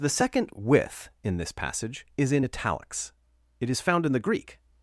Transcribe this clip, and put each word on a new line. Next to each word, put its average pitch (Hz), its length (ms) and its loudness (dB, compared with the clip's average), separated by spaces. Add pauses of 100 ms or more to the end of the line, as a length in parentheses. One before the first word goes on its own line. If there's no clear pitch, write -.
The 143 80 2
second - 460 2
"with" - 540 2 (140)
in 95 140 0
this 82 140 -4
passage - 560 -8 (100)
is 135 140 2
in 139 120 4
italics. - 720 -4 (480)
It 120 100 -2
is 127 120 -2
found 175 260 2
in 139 60 2
the 127 80 2
Greek. - 400 -4 (220)